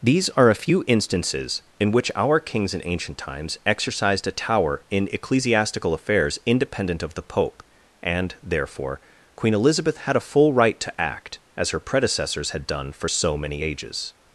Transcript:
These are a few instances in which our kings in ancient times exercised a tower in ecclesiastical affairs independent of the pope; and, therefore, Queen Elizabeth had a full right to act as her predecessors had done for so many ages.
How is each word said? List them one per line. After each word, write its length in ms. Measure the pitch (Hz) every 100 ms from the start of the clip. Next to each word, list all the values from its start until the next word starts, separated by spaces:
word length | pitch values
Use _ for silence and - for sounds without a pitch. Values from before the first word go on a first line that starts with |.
These 260 | 113 170 185
are 200 | - 120
a 60 |
few 280 | 104 - 175 -
instances 720 | 113 - 92 - 67 65 - _ _
in 120 | 104
which 200 | 113 -
our 240 | - 120 156
kings 340 | - 113 98
in 80 | 90
ancient 340 | 85 87 - 71
times 400 | - 69 78 - 101
exercised 580 | 104 - - 101 98
a 60 | 98
tower 500 | - - 113 80 69 _
in 180 | 98 98
ecclesiastical 800 | 107 - 131 123 110 107 - 90
affairs 460 | 80 - 104 73 -
independent 600 | - 127 135 - 95 85
of 100 | 80
the 80 | 85
pope; 400 | - - 78 - - _ _ _
and, 320 | 90 87 92 -
therefore, 580 | 92 82 69 - 67 67 _ _ _
Queen 180 | - 113
Elizabeth 440 | 104 127 160 160 156
had 180 | -
a 120 | 127 -
full 260 | 143 151
right 260 | 123 113 -
to 220 | - -
act 360 | 80 58 - - _
as 140 | - 90
her 100 | 80
predecessors 720 | - 135 127 - 69 76 73
had 160 | 78
done 280 | 69 73 69
for 160 | - 80
so 300 | - 87 73
many 280 | 73 73
ages. 500 | 78 73 55 - - _ _